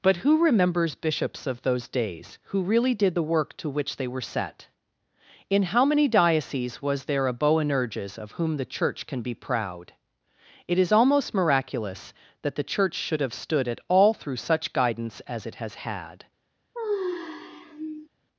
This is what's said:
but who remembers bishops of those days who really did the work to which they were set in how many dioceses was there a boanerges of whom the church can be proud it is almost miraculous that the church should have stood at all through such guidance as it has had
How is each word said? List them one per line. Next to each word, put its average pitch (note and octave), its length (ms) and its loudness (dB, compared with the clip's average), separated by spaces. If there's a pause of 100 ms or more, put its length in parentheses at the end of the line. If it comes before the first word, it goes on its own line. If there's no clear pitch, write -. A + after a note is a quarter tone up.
but F#3 140 4
who D4+ 220 4
remembers F3+ 560 4
bishops - 500 -4
of B2+ 160 -4
those B2 260 0
days G2+ 580 -4
who G3 180 -2
really A#3 300 2
did G3 220 2
the E3 100 0
work D#3 340 0
to D#3 120 -4
which C#3 280 -4
they C3 100 -2
were B2+ 140 -4
set - 460 -6 (840)
in G3+ 140 4
how F#3+ 200 2
many D4 240 4
dioceses D#3+ 760 2
was C#3 240 -2
there C#3 220 0
a B2+ 60 0
boanerges C3+ 840 0
of G#2+ 160 -10
whom D#3+ 240 -2
the C3+ 80 -2
church - 420 -4
can C3 140 -4
be A#2+ 120 -4
proud F#2+ 600 -6 (760)
it F3 120 2
is F3+ 120 2
almost C4 420 4
miraculous C3+ 800 0 (300)
that C#3+ 120 -2
the D3 80 -2
church F#3+ 300 0
should - 260 -4
have C3 140 -2
stood C#3 340 -2
at A#2+ 220 -4
all G3 240 6
through C3+ 240 -6
such - 360 -2
guidance A#2 480 0
as A#2 240 -8
it A2 100 -8
has A2 200 -8
had F2+ 500 -10 (2250)